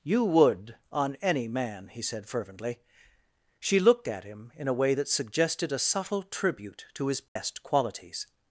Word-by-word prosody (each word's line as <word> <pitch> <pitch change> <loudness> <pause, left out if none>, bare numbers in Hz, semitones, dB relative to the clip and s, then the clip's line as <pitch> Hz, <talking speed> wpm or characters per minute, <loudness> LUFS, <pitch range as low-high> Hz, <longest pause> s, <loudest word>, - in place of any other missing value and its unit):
"You 225 +10 +2
would 120 - +5 0.2
on 140 -1 -1
any 145 -9 0
man," 115 -5 -5
he 120 +1 -13
said 110 -2 -4
fervently. 115 +1 -6 0.8
She 195 - +4
looked 240 +5 +6
at - - -5
him 105 +3 -16
in 145 - -8
a 130 - +2
way 135 +2 +3
that 145 +1 -2
suggested 160 +7 +1
a 135 - -1
subtle 195 - +1
tribute 160 - -4
to 140 - -3
his 135 -1 -1
best - - -7
qualities. - - -2
135 Hz, 170 wpm, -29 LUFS, 115-170 Hz, 0.8 s, looked